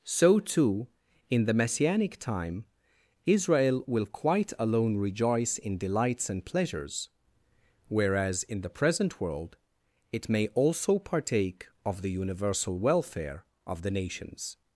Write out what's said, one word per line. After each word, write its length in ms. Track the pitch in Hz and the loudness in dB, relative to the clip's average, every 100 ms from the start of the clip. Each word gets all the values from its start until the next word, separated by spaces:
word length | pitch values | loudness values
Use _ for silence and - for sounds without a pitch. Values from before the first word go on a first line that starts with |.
So 360 | - - 170 214 | -6 4 6 6
too 480 | 208 - 127 101 120 _ _ _ _ | 2 2 2 2 -6 _ _ _ _
in 160 | 120 | 0
the 80 | 110 | 4
Messianic 640 | 110 117 - 147 208 208 - | 2 2 2 2 2 -2 -4
time 480 | - 98 85 90 - _ _ _ _ _ | -4 -4 -4 -6 -12 _ _ _ _ _
Israel 580 | - 202 180 151 135 131 | 2 2 4 4 4 2
will 220 | - 117 104 | 0 0 0
quite 440 | - 147 196 202 - | -2 0 2 0 -2
alone 400 | 113 113 113 104 | 0 2 2 0
rejoice 640 | 101 101 117 120 120 - | -2 0 0 2 -2 -4
in 180 | 107 95 | -4 -4
delights 500 | 98 104 123 120 - | 0 0 0 -2 -4
and 160 | 95 | -6
pleasures, 680 | - 180 175 78 71 - - _ _ _ _ _ _ _ _ | -4 -2 -2 -4 -8 -12 -14 _ _ _ _ _ _ _ _
whereas 540 | 107 101 98 95 92 | 2 4 2 2 -2
in 180 | - 104 | -4 -6
the 80 | 92 | -8
present 520 | - 151 165 190 - | 0 0 2 -2 -2
world 360 | 90 73 85 - _ _ _ _ _ | -4 -4 -8 -14 _ _ _ _ _
it 160 | 113 - | -8 0
may 200 | 110 107 | 0 2
also 480 | - 147 165 - 196 | 2 2 2 0 0
partake 680 | - 165 - 110 95 - - _ | 0 -4 0 0 0 -4 -20 _
of 160 | 107 95 | -6 -4
the 100 | 95 | -4
universal 680 | 92 95 92 101 98 - 92 | -2 -4 -2 -2 -2 -2 -2
welfare 680 | 117 170 - - 73 76 _ _ - | 0 0 -2 -8 -8 -10 _ _ -10
of 160 | 90 | -6
the 80 | 95 | -2
nations. 680 | 98 90 - - - - - _ | -2 -4 -8 -12 -12 -12 -14 _